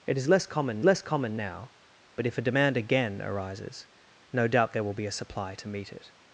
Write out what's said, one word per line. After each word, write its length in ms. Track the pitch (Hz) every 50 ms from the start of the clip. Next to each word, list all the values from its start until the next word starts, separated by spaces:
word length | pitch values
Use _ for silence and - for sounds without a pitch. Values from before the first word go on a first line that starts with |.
| _
It 100 | - 139
is 120 | 135 127 143
less 180 | 185 185 -
common 340 | - - 151 143 127 107 107 117
less 180 | 185 196 -
common 340 | - - 156 147 127 110 107
now, 360 | 113 107 95 87 87 117 - - - - _ _ _ _ - -
but 100 | - 117
if 120 | 120 -
a 100 | - 117
demand 300 | 127 117 139 143 139 127
again 440 | 123 107 104 131 131 127 107 98 101
arises, 680 | 101 101 98 98 95 95 95 104 101 - - - - _ _ - - - - - - _
no 160 | - 123 117
doubt 240 | 113 123 123 113 -
there 140 | - 117 107
will 80 | 101 101
be 140 | 104 107
a 40 | 101
supply 420 | - - 104 - - 107 98 95 95
to 120 | - -
meet 240 | 107 101 101 98 -
it. 220 | - - - - - - - _